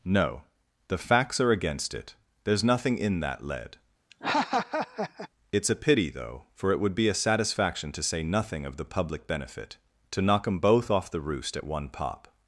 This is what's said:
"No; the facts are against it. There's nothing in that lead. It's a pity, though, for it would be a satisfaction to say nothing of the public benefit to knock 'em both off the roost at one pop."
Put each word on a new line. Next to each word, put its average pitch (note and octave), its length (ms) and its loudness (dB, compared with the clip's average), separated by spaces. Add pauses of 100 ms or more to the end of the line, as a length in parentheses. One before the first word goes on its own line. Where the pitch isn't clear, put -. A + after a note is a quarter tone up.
"No; E2+ 380 2 (460)
the F#2 100 -2
facts B2 420 2
are B2 120 4
against E2+ 420 0
it. - 220 -12 (280)
There's G#2 200 2
nothing B2 340 2
in G2 220 0
that C#2 260 -4
lead. C2 320 -8 (1700)
It's G2+ 180 0
a A2 60 2
pity, A#2 340 4
though, A#1+ 440 -12
for G2 180 0
it D2+ 80 2
would F#2+ 160 0
be A2 140 4
a F#2+ 40 2
satisfaction G#2 800 0
to D#2+ 120 -6
say E2 200 -2
nothing F2 420 -2
of C2+ 120 -10
the D#2 80 -6
public D#2+ 420 -4
benefit C2+ 480 -6 (360)
to G2 100 -2
knock G2+ 260 2
'em F#2 120 0
both A2+ 300 6
off G2 220 2
the E2+ 80 -4
roost C#2+ 380 -6
at - 100 -6
one D2 220 -4
pop." - 400 -6 (200)